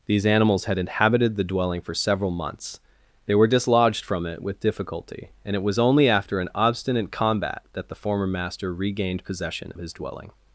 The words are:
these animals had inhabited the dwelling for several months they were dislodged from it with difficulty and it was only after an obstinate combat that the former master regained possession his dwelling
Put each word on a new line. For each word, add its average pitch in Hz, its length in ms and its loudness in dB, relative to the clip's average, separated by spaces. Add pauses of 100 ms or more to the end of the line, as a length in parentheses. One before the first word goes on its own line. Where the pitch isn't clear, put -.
these 104 180 2
animals 107 400 4
had 98 120 0
inhabited 110 600 2
the 101 60 0
dwelling 90 380 -2
for 85 120 -8
several 98 380 -2
months - 480 -8 (480)
they 104 80 2
were 110 120 8
dislodged 117 560 4
from 87 220 -2
it 85 160 -8
with 98 180 -8
difficulty - 720 -6 (160)
and 101 100 -4
it 95 80 -2
was 101 160 0
only 131 300 6
after 101 300 0
an 90 140 -4
obstinate 117 580 0
combat 107 500 -2 (120)
that 92 140 -8
the - 80 -10
former 101 320 -2
master 90 460 -4
regained 95 500 -4
possession - 540 -8
his 85 160 -10
dwelling - 380 -10 (240)